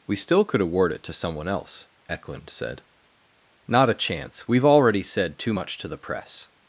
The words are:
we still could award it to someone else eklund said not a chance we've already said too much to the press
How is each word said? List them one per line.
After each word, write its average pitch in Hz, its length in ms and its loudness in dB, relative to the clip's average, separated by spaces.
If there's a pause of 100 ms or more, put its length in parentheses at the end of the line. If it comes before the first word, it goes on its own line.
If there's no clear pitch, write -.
we 104 80 0
still 190 300 4
could 113 160 0
award 87 300 2
it - 120 -8
to 80 100 -8
someone 80 340 -6
else - 400 -6 (200)
eklund - 420 -10
said - 340 -8 (840)
not 123 220 6
a 110 40 2
chance - 540 -6
we've 127 180 4
already 127 380 6
said 87 360 -2
too 113 140 -2
much 98 280 -4
to - 80 -10
the - 100 -10
press - 520 -10 (180)